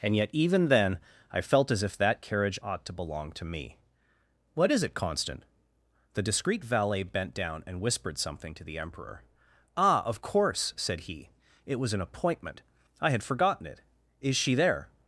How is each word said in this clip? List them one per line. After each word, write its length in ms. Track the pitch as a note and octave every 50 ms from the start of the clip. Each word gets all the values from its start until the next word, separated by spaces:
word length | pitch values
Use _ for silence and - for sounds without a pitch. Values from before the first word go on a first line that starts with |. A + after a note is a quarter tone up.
And 140 | - G#2+ G#2+
yet 140 | G#2+ G#2+ -
even 360 | - D3+ D#3+ F3 F#3+ F#3+ F3
then 320 | D3 C3+ A2+ G2+ F#2+ F#2 F2 - - - - - _
I 100 | - F2+
felt 300 | - - - C3+ C#3 -
as 120 | A#2+ F#2+ G#2
if 140 | G2 -
that 240 | - G2+ G#2 A2 -
carriage 380 | - - G#2+ G#2 G2+ G2+ F#2 -
ought 240 | - G2+ F#2+ F2 _
to 60 | -
belong 400 | F2+ F2 F2+ D#2+ D2+ D2+ D2+ D#2
to 120 | D#2+ - E2+
me. 340 | E2 E2 D#2 C2 - - _ _ _ _ _ _ _ _ _ _ _ _ _ _ _ _
What 160 | D#3 F3 G#3
is 120 | D4 A#3
it, 120 | D#3 G2 -
Constant?' 500 | - G2+ E2+ D#2 - - - C2+ - - _ _ _ _ _ _ _ _ _ _ _ _ _ _
The 80 | G#2
discreet 420 | G2 A2 G2+ - - F3+ A3 A3 B2
valet 400 | A#2 B2 A2 G#2 G#2 G#2 F#2+ G2
bent 280 | F#2 - G2 F#2+ F#2 -
down 280 | - F2+ E2 D#2 D#2+ -
and 140 | - F2+ F2+
whispered 380 | F#2+ A#2+ A#2+ - - F2+ D2 -
something 360 | - D#2+ D2 - - D#2+ D#2
to 100 | - E2
the 140 | D#2+ D#2 D#2+
Emperor. 440 | D#2+ D#2+ E2 E2+ A#1 G#1 G1+ - - _ _ _ _ _ _ _ _ _ _
'Ah, 260 | F3 F#3+ G3+ E3+ A2 -
of 160 | - A2+ -
course,' 520 | - - - G3+ G#3 F3+ - - - - -
said 260 | - - - F#2+ D#2+
he. 300 | - - E2+ D2 B1+ - _ _ _ _ _ _ _
'It 120 | - C3+ A#2+
was 140 | C3+ A2+
an 80 | G#2+ G2
appointment. 600 | F2 - - - - F3 E3 - - D#2+ - - _ _ _ _ _ _ _ _
I 100 | D#3 D#3+
had 120 | C3 A2
forgotten 440 | - - C3+ B2 F3+ G3 F#3 - E2
it. 160 | D2 - - _ _ _ _ _ _ _ _
Is 160 | - C#3 C3
she 180 | - - C#3+ B2+
there?' 340 | B2+ E3+ F3+ G#2 C#2+ - - _ _ _